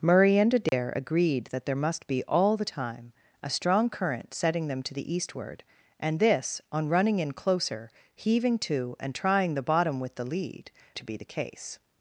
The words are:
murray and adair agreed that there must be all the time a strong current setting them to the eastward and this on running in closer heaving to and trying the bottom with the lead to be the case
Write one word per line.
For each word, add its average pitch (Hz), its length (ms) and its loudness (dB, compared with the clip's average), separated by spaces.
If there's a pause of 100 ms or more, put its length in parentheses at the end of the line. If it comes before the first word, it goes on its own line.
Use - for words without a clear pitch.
murray 196 360 6
and 214 120 4
adair 127 440 0
agreed 151 560 0
that 131 160 -4
there 135 80 0
must 151 320 -2
be 131 200 0
all 196 300 4
the 208 80 -4
time 120 460 -8 (320)
a 139 80 -6
strong 202 360 2
current 151 460 -4
setting 165 320 -2
them 135 160 -2
to 131 140 -10
the 143 180 -4
eastward 135 500 -6 (360)
and 156 200 -2
this 190 400 2 (120)
on 151 180 -2
running 196 300 2
in 143 140 -2
closer 117 580 -2 (240)
heaving 233 420 2
to 127 420 -2
and 135 140 -4
trying 190 400 0
the 139 80 -2
bottom 156 380 2
with 127 160 -6
the 120 100 -4
lead 160 460 -8 (240)
to - 100 -12
be 110 120 -8
the - 80 -12
case - 540 -10 (220)